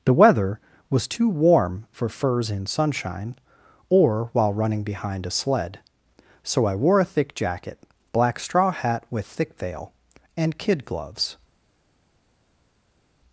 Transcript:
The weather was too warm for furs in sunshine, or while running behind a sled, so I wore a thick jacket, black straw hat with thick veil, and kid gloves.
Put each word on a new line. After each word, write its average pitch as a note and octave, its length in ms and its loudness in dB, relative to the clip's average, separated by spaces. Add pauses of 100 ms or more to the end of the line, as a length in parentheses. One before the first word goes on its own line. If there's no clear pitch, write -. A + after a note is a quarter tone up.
The C3 80 6
weather B2 460 6 (300)
was C3 180 0
too A#3 220 0
warm D3 600 2
for - 180 -4
furs A#2+ 400 -2
in G2 160 -4
sunshine, G#2+ 720 -4 (540)
or A#2 440 2
while G#2+ 200 2
running G#2+ 300 0
behind G2 420 -6
a F2+ 60 -6
sled, G2 480 -4 (640)
so - 220 0
I G2 100 0
wore D#3+ 240 2
a F#3 120 0
thick - 240 -2
jacket, F2+ 420 -6 (360)
black A#2+ 260 2
straw F#3 320 0
hat A#2 400 -4
with A2 160 -4
thick - 300 -6
veil, E2 360 -10 (440)
and D#3+ 220 -2
kid D#3+ 260 -2
gloves. E2 540 -8 (1900)